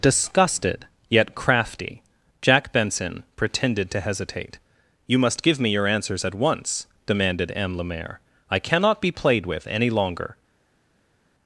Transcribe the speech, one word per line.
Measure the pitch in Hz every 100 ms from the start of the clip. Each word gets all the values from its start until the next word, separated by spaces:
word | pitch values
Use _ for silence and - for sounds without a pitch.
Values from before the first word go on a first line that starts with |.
Disgusted, | 139 - - - 180 - 92 - - _ _
yet | 110 107
crafty, | - - 120 113 - - - _ _ _ _
Jack | - 135 -
Benson | 123 104 - 87 85 -
pretended | - 107 - 131 104 92
to | 104
hesitate. | 104 98 95 92 - - _ _ _ _
"You | - 127
must | 120 -
give | 165 143
me | 117
your | 101
answers | 101 107 - 92
at | 95
once," | 98 147 135 - - - _
demanded | - 101 95 90 87
M. | - 95 90
Lemaire. | 87 82 82 - _ _ _
"I | 95
cannot | - 170 208 214
be | 185
played | - 147 117
with | 87 78 -
any | 107 120
longer." | 110 95 82 - - _ _ _ _ _ _ _ _ _ _